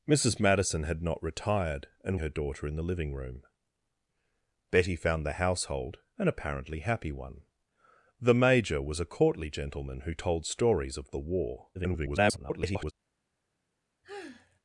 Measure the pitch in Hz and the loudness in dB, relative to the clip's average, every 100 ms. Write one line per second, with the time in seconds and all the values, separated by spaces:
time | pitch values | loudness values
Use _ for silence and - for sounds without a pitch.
0 | - 147 117 - 101 98 92 82 76 80 | 4 4 4 4 6 6 4 0 -2 0
1 | 85 - 80 - - 104 82 71 - _ | 0 -2 -4 -4 0 2 0 -4 -8 _
2 | - 95 78 78 71 - 73 76 82 90 | -4 -2 -2 -2 -4 -4 -6 -4 -2 -2
3 | 76 69 64 64 _ _ _ _ _ _ | -4 -4 -8 -12 _ _ _ _ _ _
4 | _ _ _ _ _ _ _ 92 92 90 | _ _ _ _ _ _ _ 2 2 -2
5 | 85 80 76 73 90 90 - 69 65 - | 0 0 -4 0 0 0 -4 -6 -6 -12
6 | _ - 190 - 78 69 69 80 90 113 | _ -4 -2 -2 -6 -6 -8 -8 -4 -4
7 | 80 67 65 69 _ _ _ _ _ _ | -4 -8 -12 -16 _ _ _ _ _ _
8 | _ _ 120 120 127 127 101 76 69 78 | _ _ 4 6 8 6 4 -2 -2 -4
9 | 85 - 160 - 78 - 71 76 69 65 | -6 2 2 2 -6 -6 -6 -6 -8 -8
10 | 85 82 90 85 - - 120 92 67 69 | -8 -4 0 0 -2 2 4 4 0 -8
11 | 67 71 73 92 64 64 - 92 90 82 | -8 -8 -2 -2 -2 -6 -12 -4 -2 0
12 | 71 71 104 - 73 - 85 98 78 _ | 0 4 4 2 -6 -4 -2 -2 -4 _
13 | _ _ _ _ _ _ _ _ _ _ | _ _ _ _ _ _ _ _ _ _
14 | - 403 311 240 _ _ | -16 -14 -14 -18 _ _